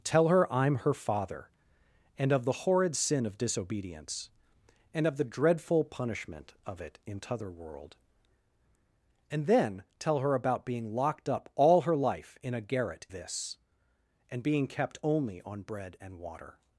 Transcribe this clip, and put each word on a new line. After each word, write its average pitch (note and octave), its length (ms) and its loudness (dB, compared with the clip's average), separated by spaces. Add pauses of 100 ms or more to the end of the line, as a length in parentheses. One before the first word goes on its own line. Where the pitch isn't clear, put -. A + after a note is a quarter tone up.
Tell D#3+ 260 6
her F3+ 220 6
I'm C3 260 4
her C#3+ 180 0
father; G2 560 -4 (640)
and C3+ 140 2
of C3+ 120 4
the B2+ 220 -2
horrid F#3 300 4
sin C3 320 0
of G2+ 100 -8
disobedience, F#2+ 920 -6 (640)
and D#3 120 0
of D3+ 120 2
the D3 60 2
dreadful D#3 600 2
punishment G#2 720 -6 (120)
of F2 160 -10
it D#2+ 240 -12
in G2+ 140 -8
t'other G#2 320 -6
world, D#2 460 -14 (1300)
and D3+ 160 -2
then C#3+ 380 2 (160)
tell D#3 200 0
her C#3 140 2
about B2 320 0
being A#2 300 -6
locked C#3+ 340 -2
up A#2+ 240 -4
all E3 280 8
her D#3+ 140 2
life B2 460 -2
in B2 140 -4
a A#2 60 -4
garret G#2+ 460 -4
this, - 480 -10 (760)
and B2 120 -6
being D3 260 2
kept - 340 -4
only D3 400 0
on G2+ 200 -10
bread G2 360 -10
and F#2+ 220 -14
water." D#2+ 400 -14 (200)